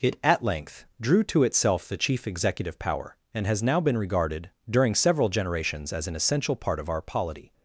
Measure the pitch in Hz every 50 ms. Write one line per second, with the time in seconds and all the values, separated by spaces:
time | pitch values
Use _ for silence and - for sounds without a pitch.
0 | - 123 - _ - 147 170 - 120 107 87 78 76 - - - - _ _ -
1 | 113 117 165 214 214 - - 160 131 117 - - - 110 92 87 - - 98 87
2 | - - 135 120 - 107 92 85 107 101 90 - 90 85 - _ - 90 78 69
3 | 69 - - _ _ _ - 110 101 98 110 98 113 123 147 175 160 147 123 110
4 | 104 90 98 90 82 78 78 80 85 - _ _ _ - 107 123 131 113 101 -
5 | - 170 170 151 123 101 92 113 95 90 87 82 78 - - 76 73 - - 82
6 | 87 92 82 78 - - 147 147 - - 135 - - 98 82 76 76 85 82 80
7 | - - - 120 95 82 78 80 - - _ _